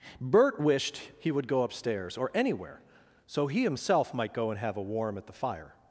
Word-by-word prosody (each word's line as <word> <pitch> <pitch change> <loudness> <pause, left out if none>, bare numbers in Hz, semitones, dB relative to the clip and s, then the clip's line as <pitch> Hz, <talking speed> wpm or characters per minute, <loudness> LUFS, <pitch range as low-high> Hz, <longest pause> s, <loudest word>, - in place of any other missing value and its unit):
Bert 130 - +6
wished 145 -1 +1
he 165 - 0
would 140 -4 -1
go 130 -3 +3
upstairs, 105 -6 -4
or 130 - -2
anywhere, 235 +6 -1 0.5
so 145 -1 0
he 225 - +1
himself 135 - +2
might 115 -4 -3
go 115 -2 -1
and 105 - -6
have 110 -3 -4
a - - -3
warm 110 +1 -3
at 95 - -13
the - - -17
fire. - - -6
125 Hz, 205 wpm, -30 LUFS, 110-145 Hz, 0.5 s, Bert